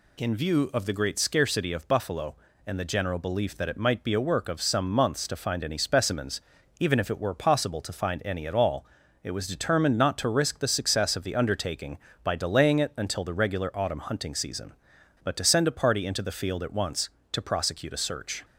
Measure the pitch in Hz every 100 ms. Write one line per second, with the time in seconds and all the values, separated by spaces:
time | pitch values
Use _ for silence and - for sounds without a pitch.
0 | _ - 120 110 175 160 139 123 98 101
1 | 104 - - 156 139 110 87 82 - 135
2 | - 82 76 - _ _ - 95 87 104
3 | 92 90 92 92 98 - 82 - 117 117
4 | 120 107 139 151 - 82 - 104 92 110
5 | 120 73 - 92 - 90 78 78 - 139
6 | - 85 67 - _ _ _ _ 170 131
7 | 95 92 101 90 160 147 98 80 - -
8 | 101 87 101 87 76 104 117 71 - _
9 | _ _ 104 92 95 92 - 165 156 113
10 | 139 139 123 117 147 - 131 - - 110
11 | 101 - 92 117 120 101 92 80 71 -
12 | - - 90 87 87 113 147 147 147 -
13 | 101 - 92 87 107 92 95 98 95 78
14 | - 104 82 - - 58 52 - _ -
15 | _ _ - - 92 165 160 - 127 104
16 | 92 98 98 - 95 90 85 104 92 73
17 | - _ _ - - 87 - 82 80 -
18 | - 73 - - -